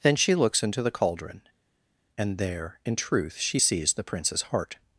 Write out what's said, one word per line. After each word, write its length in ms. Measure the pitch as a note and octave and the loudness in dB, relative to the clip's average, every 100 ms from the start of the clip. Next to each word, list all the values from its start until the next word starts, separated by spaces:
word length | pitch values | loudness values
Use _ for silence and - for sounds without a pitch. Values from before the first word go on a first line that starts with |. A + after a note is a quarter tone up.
Then 140 | D3 | 6
she 180 | C#3+ - | 4 2
looks 300 | F3+ A2+ - | 4 4 4
into 180 | G#2+ A2+ | 0 0
the 100 | A#2+ | -2
cauldron, 520 | - F#2 E2+ - F#2+ _ _ _ _ _ _ _ - | 2 0 0 -10 -14 _ _ _ _ _ _ _ -4
and 220 | G#2 F#2+ | -4 -2
there, 400 | F#2+ F2 E2 - | -4 -4 -8 -8
in 100 | - | -4
truth, 420 | A2+ - G#2+ D#2+ - | -4 0 0 -2 -6
she 220 | - C3+ | -4 0
sees 360 | - F#2 D2+ | 0 2 0
the 120 | - | -2
Prince's 380 | - F2+ D#2+ F2+ | -6 -6 -4 -4
heart. 340 | - G#2 E2+ - _ | -2 -4 -4 -12 _